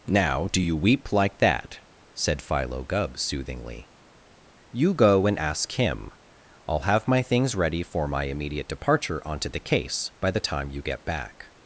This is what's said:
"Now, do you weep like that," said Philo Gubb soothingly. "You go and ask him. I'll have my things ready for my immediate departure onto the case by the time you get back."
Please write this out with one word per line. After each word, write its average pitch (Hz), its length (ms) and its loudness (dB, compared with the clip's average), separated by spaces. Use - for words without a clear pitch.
"Now, 85 400 2
do 95 140 0
you 85 160 2
weep 104 360 2
like 98 280 2
that," - 400 0
said - 280 -2
Philo 65 420 -4
Gubb 85 340 -4
soothingly. 60 720 -8
"You 165 220 2
go 101 320 6
and 104 120 2
ask 78 380 -4
him. 64 380 -2
I'll 78 140 0
have 98 260 2
my 127 140 4
things 123 340 0
ready 85 280 0
for 78 240 -2
my 71 180 -2
immediate 71 440 -4
departure 82 580 -2
onto 76 220 -4
the 76 100 -6
case - 600 -4
by 95 120 2
the 95 80 -2
time 71 320 -4
you 69 100 -8
get 67 240 -6
back." - 460 -8